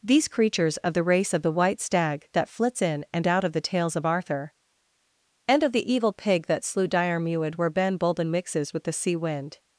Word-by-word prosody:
These 285 Hz, +8 st, +5 dB
creatures 200 Hz, -9 st, +1 dB
of 175 Hz, -, -2 dB
the 175 Hz, -, +2 dB
race 180 Hz, +3 st, +3 dB
of 175 Hz, -, 0 dB
the 165 Hz, -, +2 dB
white 180 Hz, +5 st, +2 dB
stag 160 Hz, -5 st, 0 dB
that 170 Hz, -, +1 dB
flits 240 Hz, +1 st, -2 dB
in 155 Hz, -6 st, -1 dB
and 170 Hz, +1 st, 0 dB
out 180 Hz, +2 st, +3 dB
of 180 Hz, -3 st, -1 dB
the 160 Hz, -, -1 dB
tales 170 Hz, 0 st, -1 dB
of 165 Hz, 0 st, -3 dB
Arthur, 155 Hz, -4 st, -2 dB, 0.9 s
and 270 Hz, +5 st, +5 dB
of 295 Hz, -5 st, +2 dB
the 240 Hz, 0 st, 0 dB
evil 240 Hz, -4 st, +2 dB
pig 190 Hz, -5 st, 0 dB
that 160 Hz, -3 st, 0 dB
slew 190 Hz, -2 st, 0 dB
Diarmuid 165 Hz, -3 st, -1 dB
where 170 Hz, -1 st, +1 dB
Ben 190 Hz, +2 st, 0 dB
Bulben 170 Hz, -1 st, 0 dB
mixes 165 Hz, -3 st, -2 dB
with 160 Hz, +1 st, -6 dB
the 165 Hz, -, -3 dB
sea 175 Hz, +2 st, -1 dB
wind. 150 Hz, -3 st, -6 dB
175 Hz, 215 wpm, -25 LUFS, 160-190 Hz, 0.9 s, These